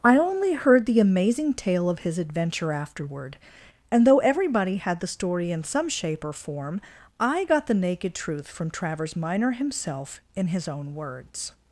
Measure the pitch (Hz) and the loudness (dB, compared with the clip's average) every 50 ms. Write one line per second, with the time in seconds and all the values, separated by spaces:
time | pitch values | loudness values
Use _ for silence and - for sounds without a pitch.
0 | - 233 247 277 330 370 381 381 392 381 330 262 - 277 247 254 220 254 226 226 | 8 8 6 6 6 2 0 0 0 0 -2 2 6 6 6 6 6 4 4 6
1 | 214 196 185 185 185 214 240 - 311 294 262 - - 196 180 175 175 180 175 165 | 6 6 4 4 2 2 2 2 0 -2 -2 -2 -2 0 0 2 2 0 -2 -2
2 | - 175 165 180 170 151 151 170 170 170 - - 170 160 151 147 147 - _ - | -4 -4 -2 -2 -4 -4 -2 -2 -2 -2 -2 -4 -4 -4 -4 -4 -6 -10 _ -12
3 | 147 143 139 139 135 131 139 - _ - - - - - _ _ _ _ 226 240 | -10 -10 -10 -12 -12 -14 -16 -18 _ -20 -20 -20 -20 -20 _ _ _ _ 4 6
4 | 233 262 269 294 - 262 285 349 392 339 240 214 190 185 190 196 - 185 175 170 | 8 8 8 8 6 4 2 2 0 0 0 0 0 0 -4 -4 -2 -4 -4 -2
5 | 196 180 - _ 196 180 180 175 175 175 170 160 156 - - 285 330 320 - - | -4 -8 -6 _ -4 -2 -2 -2 -2 -2 -4 -6 -6 -4 -4 -4 -2 -2 -6 -4
6 | - 160 156 156 - 151 147 - - - 147 143 139 143 165 208 - - - - | -4 -6 -6 -6 -8 -10 -10 -10 -10 -10 -10 -8 -8 -6 -8 -8 -10 -12 -20 -20
7 | - _ _ - 220 254 302 359 392 - 320 294 294 - 220 196 180 180 180 175 | -20 _ _ -2 -2 0 0 -2 0 2 2 0 2 0 0 0 2 0 -2 -2
8 | - 185 - - - - 156 147 143 - - - 170 160 - - 185 160 160 156 | -6 -6 -6 -6 -6 -6 -6 -6 -8 -14 -10 -8 -8 -8 -6 -6 -6 -6 -4 -4
9 | 160 156 - 170 160 165 180 208 233 254 247 240 277 294 269 - - - 139 135 | -6 -6 -4 -6 -4 -2 0 0 0 0 0 -2 -4 -4 -4 -6 -8 -6 -8 -8
10 | 139 - - - _ _ _ 190 190 170 175 185 160 170 143 147 143 143 143 156 | -10 -12 -14 -20 _ _ _ -4 -2 -2 -2 -4 -4 -6 -8 -8 -8 -10 -10 -10
11 | 151 139 127 127 - - - - - - _ _ _ _ | -10 -10 -10 -12 -16 -16 -14 -12 -12 -12 _ _ _ _